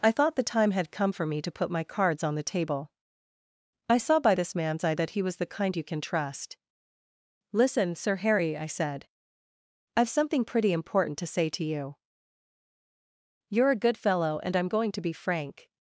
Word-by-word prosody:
I 220 Hz, -, +8 dB
thought 295 Hz, +6 st, +2 dB
the 255 Hz, -, +1 dB
time 220 Hz, -3 st, +3 dB
had 185 Hz, -5 st, -1 dB
come 195 Hz, -1 st, 0 dB
for 175 Hz, -4 st, -4 dB
me 150 Hz, -1 st, -2 dB
to 175 Hz, -, -4 dB
put -, -, -3 dB
my 165 Hz, -2 st, -2 dB
cards 175 Hz, -2 st, 0 dB
on 155 Hz, -2 st, 0 dB
the 150 Hz, 0 st, -3 dB
table. 150 Hz, -4 st, -3 dB, 1.0 s
I 235 Hz, +1 st, +5 dB
saw 315 Hz, +7 st, +4 dB
by 225 Hz, -9 st, +6 dB
this 180 Hz, -1 st, 0 dB
man's 160 Hz, 0 st, -2 dB
eye 160 Hz, -2 st, +3 dB
that 165 Hz, +1 st, -2 dB
he 205 Hz, -, -1 dB
was 185 Hz, -1 st, -2 dB
the 175 Hz, -, -3 dB
kind 190 Hz, -1 st, -2 dB
you 165 Hz, -, -3 dB
can 155 Hz, 0 st, -5 dB
trust. 145 Hz, -3 st, -4 dB, 1.0 s
"Listen, 205 Hz, -6 st, +3 dB
Sir 200 Hz, +4 st, -1 dB
Harry," 190 Hz, -6 st, +2 dB
I 155 Hz, +1 st, -6 dB
said. 150 Hz, -3 st, -4 dB, 0.9 s
"I've 235 Hz, 0 st, +5 dB
something 300 Hz, -1 st, +1 dB
pretty 225 Hz, -5 st, +2 dB
important 165 Hz, -2 st, 0 dB
to 175 Hz, -, -4 dB
say 165 Hz, -1 st, 0 dB
to 160 Hz, +1 st, -4 dB
you. 145 Hz, -2 st, -5 dB, 1.5 s
You're 250 Hz, +6 st, +5 dB
a 235 Hz, -, -2 dB
good 235 Hz, -1 st, +3 dB
fellow, 170 Hz, -6 st, +1 dB
and 180 Hz, +1 st, -1 dB
I'm 180 Hz, 0 st, +2 dB
going 215 Hz, +2 st, 0 dB
to -, -, -6 dB
be 170 Hz, -, -2 dB
frank. 160 Hz, -4 st, -5 dB
180 Hz, 195 wpm, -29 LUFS, 160-215 Hz, 1.5 s, I